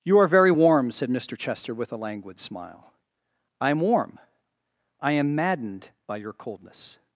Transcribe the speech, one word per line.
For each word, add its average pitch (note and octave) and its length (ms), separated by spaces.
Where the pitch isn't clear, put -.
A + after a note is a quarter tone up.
'You F#3+ 140
are G3+ 100
very F#3 240
warm,' D#3 440
said B2+ 160
Mister B2+ 260
Chester A#2 400
with A#2 160
a A#2 60
languid G#2 420
smile. F2 540
'I C3+ 120
AM D3+ 100
warm. F#3+ 380
I C#3 100
am D3 240
maddened C#3+ 540
by G#2 120
your G#2 180
coldness. - 640